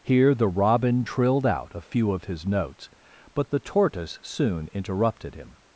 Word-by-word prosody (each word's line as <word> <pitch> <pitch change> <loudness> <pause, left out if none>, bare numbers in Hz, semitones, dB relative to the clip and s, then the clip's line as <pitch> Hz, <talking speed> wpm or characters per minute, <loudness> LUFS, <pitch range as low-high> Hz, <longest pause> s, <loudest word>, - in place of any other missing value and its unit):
Here 130 +2 +6
the 115 -4 +2
Robin 120 +6 +3
trilled 130 +3 +1
out 130 - -1
a - - -8
few 110 -5 0
of 90 -2 -5
his 90 -2 -8
notes, 100 -2 -3 0.5
but 145 - -2
the 145 - +1
Tortoise 140 - -1
soon 80 -3 -2
interrupted 100 +3 -3
him. - - -17
115 Hz, 165 wpm, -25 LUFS, 95-130 Hz, 0.5 s, Here